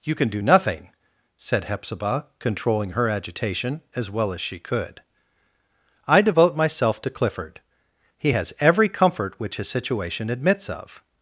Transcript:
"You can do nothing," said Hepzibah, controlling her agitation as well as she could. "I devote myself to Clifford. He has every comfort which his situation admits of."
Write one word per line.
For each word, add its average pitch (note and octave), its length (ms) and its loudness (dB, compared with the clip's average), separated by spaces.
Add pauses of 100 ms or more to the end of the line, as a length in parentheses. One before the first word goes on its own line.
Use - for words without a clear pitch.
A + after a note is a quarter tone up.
"You D3+ 120 -2
can C3 140 2
do G#2 120 -4
nothing," G2+ 520 2 (460)
said - 280 -2
Hepzibah, G#2 600 -6 (120)
controlling G#2+ 520 -2
her A#2 180 0
agitation G#2+ 720 -4 (140)
as A2+ 120 -4
well G#2 220 -2
as F2 80 -8
she - 180 -8
could. - 440 -6 (1040)
"I E3 140 6
devote E3+ 340 4
myself D3+ 460 0
to C3 100 -4
Clifford. - 480 -4 (580)
He D3 140 0
has G#2 300 0
every F3 300 4
comfort F#3 500 0
which G#2+ 160 -6
his G#2 120 -6
situation A2 640 -4
admits D#3+ 400 0
of." - 320 -10 (200)